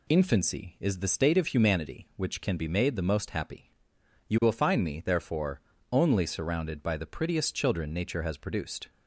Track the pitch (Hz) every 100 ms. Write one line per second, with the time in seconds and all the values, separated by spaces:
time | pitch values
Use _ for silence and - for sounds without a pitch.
0 | _ 165 185 104 - 71 87 _ 98 92
1 | 92 - 139 175 160 127 110 92 76 62
2 | - - 92 - - 87 80 92 135 107
3 | 90 104 - 82 76 - _ _ _ _
4 | _ _ _ 107 117 107 156 175 85 73
5 | 90 87 - 80 73 69 _ _ _ 127
6 | 170 107 82 - 80 82 80 76 87 78
7 | 78 - 165 160 - - 135 90 76 85
8 | 90 87 80 76 - 104 71 - - _